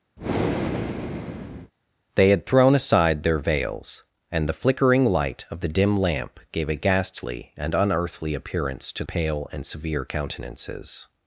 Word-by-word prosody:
They 95 - +7
had 100 -4 +3
thrown 130 +1 +7
aside 80 - +5
their 80 -1 +2
veils, - - -2 0.3
and 80 -3 -1
the - - 0
flickering 130 - +4
light 70 - 0
of 85 - -10
the 85 - -2
dim 100 +5 +3
lamp 85 -10 -2
gave 80 -2 -3
a 80 - 0
ghastly 85 -8 -2
and 75 +3 -5
unearthly 85 -4 0
appearance 70 -1 -3
to - - -5
pale 75 -3 -3
and - - -8
severe 75 -3 -1
countenances. 65 -5 -4
80 Hz, 135 wpm, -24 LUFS, 75-95 Hz, 0.3 s, They